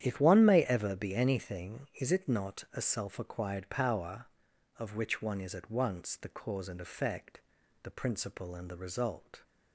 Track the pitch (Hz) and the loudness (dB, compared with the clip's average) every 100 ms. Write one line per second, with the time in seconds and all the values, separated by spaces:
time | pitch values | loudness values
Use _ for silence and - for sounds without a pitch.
0 | 127 - 147 208 220 185 - 123 104 95 | -4 4 8 10 10 8 6 2 2 -2
1 | 98 98 127 127 - 95 92 117 135 - | -2 2 2 2 -2 -8 -8 -12 -16 -8
2 | 131 180 - 113 98 - - - - - | -2 0 0 -2 -2 -10 -12 -6 -4 -4
3 | 101 - 113 - 101 98 92 - 127 107 | -4 -6 -8 -4 -2 -4 -4 -2 0 0
4 | 85 104 - _ _ _ _ - 110 104 | -4 -10 -16 _ _ _ _ -10 -8 -4
5 | 113 - 107 101 92 92 - 113 127 90 | -4 -2 -4 -4 -6 -10 -6 -2 -2 -4
6 | - - - - - 98 95 87 87 - | -10 -10 -12 -10 -6 -6 -6 -10 -12 -6
7 | 127 90 - - _ _ _ _ - - | -4 -4 -12 -20 _ _ _ _ -16 -6
8 | 127 107 98 - 90 87 90 87 90 120 | -4 -4 -8 -10 -10 -10 -10 -10 -8 -4
9 | 117 85 _ - _ _ _ | -4 -4 _ -20 _ _ _